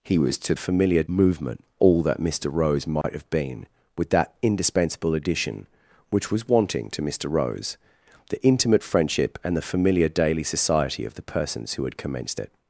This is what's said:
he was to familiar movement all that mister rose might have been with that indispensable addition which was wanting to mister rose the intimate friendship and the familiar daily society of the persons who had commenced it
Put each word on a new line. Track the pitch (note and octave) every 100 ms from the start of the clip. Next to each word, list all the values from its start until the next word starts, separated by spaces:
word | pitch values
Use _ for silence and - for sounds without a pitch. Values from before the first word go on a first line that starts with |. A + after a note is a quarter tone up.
he | - F2
was | C2 C2+
to | - D#2
familiar | - F#2 F#2+ E2+ D#2+
movement | F#2 F#2 E2 C2 A1 _ _
all | F#2+ E2+
that | D#2 -
mister | E2 - D2
rose | D#2 D#2 C#2+ D#2+
might | D#2 -
have | D2 -
been | D#2+ C2+ A#1 - _ _ -
with | E2+
that | F2+ - _
indispensable | A#2 G2+ F2+ F#2 E2+ - E2
addition | D#2+ E2 E2 - G1+ G1+ _ _ _ _
which | G2+ -
was | A2 A#2
wanting | A#2+ G2 C2 G#1+
to | -
mister | D2 - D2
rose | D#2 B1+ G1+ - - _ _ _ - _
the | -
intimate | C3 C3 A#2+ G#2+
friendship | - F#2 D#2 - C#2 -
and | F2 E2
the |
familiar | - F2+ F#2 F#2 D#2+
daily | D#2+ D#2 D#2+
society | D2+ D#2 - D#2 C#2 - A1
of |
the | -
persons | - E2+ D2 - A1 -
who | C2
had | -
commenced | D#2 B1+ G#1+ -
it | G1+ _